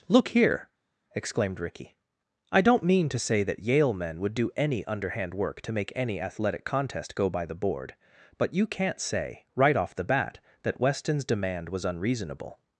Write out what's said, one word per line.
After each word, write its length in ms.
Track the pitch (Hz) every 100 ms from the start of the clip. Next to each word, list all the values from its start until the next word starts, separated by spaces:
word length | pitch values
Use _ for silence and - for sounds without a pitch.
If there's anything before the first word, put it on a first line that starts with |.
| -
"Look 220 | 233 -
here!" 400 | 233 208 - - _ _ _ _
exclaimed 460 | - - - 98 90
Ricky. 380 | 85 - - _ _ _ _ _ _
"I 80 | 190
don't 240 | 190 247
mean 240 | 175 185 151
to 100 | 120
say 240 | - 107
that 160 | 95 -
Yale 340 | 104 139 143
men 280 | 95 85 82
would 120 | 101
do 180 | 110 117
any 300 | - 147 117
underhand 500 | - 104 95 113 90
work 260 | 92 90 -
to 100 | -
make 180 | 110 98
any 280 | - 123 95
athletic 420 | 92 - 107 85
contest 520 | - 135 139 - - -
go 120 | 98
by 160 | 87
the 80 | 82
board. 420 | 82 98 71 67 - _ _ - _
But 160 | 123
you 120 | 175
can't 360 | 220 - 185 -
say, 460 | - 95 71 57 _ -
right 180 | 139
off 200 | 127 87
the 100 | -
bat, 340 | 87 135 - - _ _
that 160 | - -
Weston's 460 | 131 139 - 151
demand 440 | - 107 95 90 85
was 160 | 92
unreasonable. 760 | 95 85 104 123 85 69 - - _